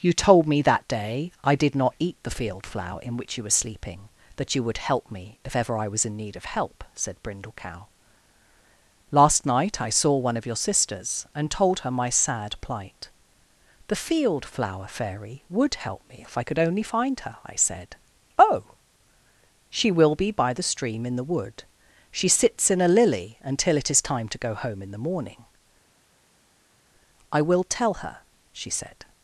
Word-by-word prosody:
"You 175 -2 +4
told 175 -3 +7
me 145 -1 +3
that - - +3
day 115 +10 -4
I 140 -1 +4
did 145 0 +2
not 130 -2 +2
eat 170 +1 -3
the - - -7
field 105 -5 -7
flower 100 -3 -9
in 120 -1 -7
which 130 - -7
you 120 - -7
were 105 - -8
sleeping 105 -3 0 0.3
that 140 - -2
you 130 - 0
would 115 -1 -4
help - - -2
me 105 +1 -14
if 135 - -10
ever 120 -2 -1
I 110 0 -3
was 110 +2 +1
in 105 -2 -7
need 105 -2 -10
of - - -13
help," - - -5
said - - -5
Brindle 100 0 -12
Cow. 90 -2 -14 1.3
"Last 145 +1 +7
night 160 - +1
I 110 - -4
saw 145 +4 +5
one 125 -3 -1
of 115 - -8
your 120 - -5
sisters 110 - 0
and 150 +1 -4
told 190 -2 +2
her 125 - -5
my 125 -1 -2
sad 110 -3 +2
plight. 100 -5 -10 0.8
The 210 - 0
Field 255 - 0
Flower 95 0 -7
Fairy 105 +4 -9
would 260 +10 +1
help - - -10
me - - -20
if - - -18
I - - -1
could 155 - -6
only 165 +5 +2
find 235 +4 -2
her," - - -12
I - - -15
said. - - +1 0.4
"'Oh! 385 - +6 1.0
She 230 - +2
will 160 -4 +5
be 190 +5 -1
by 125 -12 +1
the 180 - -6
stream 120 -8 -2
in 125 0 -4
the 125 +1 -6
wood. 170 -3 -5 0.5
She - - 0
sits 465 - +5
in 185 -1 +2
a 180 - +5
lily 175 - +3
until 140 +4 +1
it 140 0 -2
is 140 - +8
time 120 -6 -4
to - - -7
go 115 -3 -5
home 105 -3 -7
in 95 - -13
the 105 +4 -10
morning. 175 0 -6 1.8
I 150 - +2
will 180 +4 +3
tell 220 +1 0
her,' - - -12 0.3
she - - -10
said." - - -6
130 Hz, 190 wpm, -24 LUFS, 110-170 Hz, 1.8 s, is